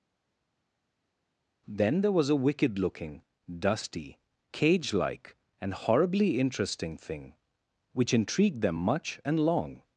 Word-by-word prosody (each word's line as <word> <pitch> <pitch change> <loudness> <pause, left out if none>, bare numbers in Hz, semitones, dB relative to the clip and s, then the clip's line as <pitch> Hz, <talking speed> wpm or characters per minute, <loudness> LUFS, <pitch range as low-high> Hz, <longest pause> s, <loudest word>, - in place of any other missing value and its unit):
Then 105 - +1
there 210 -1 +3
was 160 -6 +3
a 150 - +4
wicked 135 -7 +1
looking, 85 -5 -5 0.3
dusty, 85 -1 -4 0.3
cage 155 - +2
like, - - -3 0.3
and 95 0 -5
horribly 185 - +2
interesting 105 - -2
thing, 70 -2 -12 0.6
which 125 0 0
intrigued 125 - +2
them 85 - +1
much 90 - -2
and 155 +3 0
long. 80 - 0
125 Hz, 115 wpm, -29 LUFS, -, 0.6 s, a